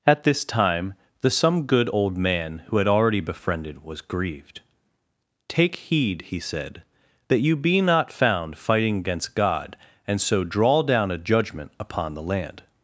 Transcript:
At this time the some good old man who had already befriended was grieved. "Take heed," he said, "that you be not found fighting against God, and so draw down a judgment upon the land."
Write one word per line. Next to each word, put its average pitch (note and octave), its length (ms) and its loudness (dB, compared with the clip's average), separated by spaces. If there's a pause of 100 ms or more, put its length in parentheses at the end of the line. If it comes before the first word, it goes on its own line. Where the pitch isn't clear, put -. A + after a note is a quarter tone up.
At D3 180 6
this C#3+ 200 2
time F#2+ 520 0 (260)
the C3 80 2
some E3 380 0
good A#2+ 240 2
old G2 260 0
man E2+ 500 -2
who A2 100 0
had G2 100 2
already G#2+ 320 4
befriended D#2 640 -6
was D#2+ 160 -12
grieved. F2+ 640 -8 (880)
"Take F3 260 0
heed," A#2 460 -2
he F2 180 -8
said, D#2 460 -10 (460)
"that B2+ 100 4
you D#3 160 2
be E3+ 260 0
not E3+ 300 2
found F2 460 0
fighting A2 400 0
against F2+ 380 -6
God, E2+ 420 -2 (280)
and G2+ 140 -2
so G2 240 0
draw A2+ 400 2
down A2+ 280 0
a F2 60 -4
judgment E2+ 600 -2
upon D#2+ 340 -6
the D2+ 80 -10
land." F2 420 -6 (200)